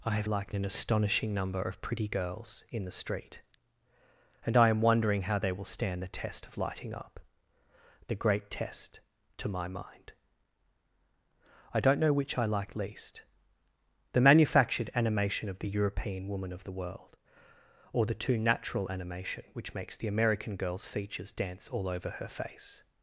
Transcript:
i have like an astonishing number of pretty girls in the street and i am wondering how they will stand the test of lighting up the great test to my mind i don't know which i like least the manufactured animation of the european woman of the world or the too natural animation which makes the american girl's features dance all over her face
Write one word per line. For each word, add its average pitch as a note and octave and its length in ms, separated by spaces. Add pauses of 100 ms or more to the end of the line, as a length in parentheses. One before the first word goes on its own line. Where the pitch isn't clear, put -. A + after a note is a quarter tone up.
i G#2+ 120
have G#2+ 140
like G#2 300
an G2 140
astonishing G#2+ 640
number F#2+ 300
of - 180
pretty G#2+ 260
girls F#2+ 600
in G#2+ 160
the F#2 60
street - 500 (1040)
and A#2 120
i A#2 120
am A2 120
wondering A2 420
how G2+ 160
they F#2+ 140
will F#2 120
stand F2+ 380
the F2+ 60
test - 400
of - 100
lighting F#2+ 340
up - 280 (880)
the A2+ 80
great G#2 340
test - 480 (380)
to - 120
my F2+ 200
mind - 420 (1600)
i A#2+ 60
don't C#3+ 220
know D#3 120
which C#3 240
i B2 80
like G#2 300
least - 480 (920)
the B2+ 60
manufactured C#3 760
animation G#2+ 520
of F#2 120
the G#2 100
european G2 560
woman F#2+ 260
of F#2 120
the G2 80
world F#2 440 (760)
or A#2+ 120
the G#2+ 100
too - 220
natural A2 540
animation F#2 640
which - 220
makes - 220
the A2+ 120
american G#2+ 480
girl's F#2 320
features G2+ 420
dance F#2 380
all G2+ 180
over F2+ 240
her - 180
face - 540 (200)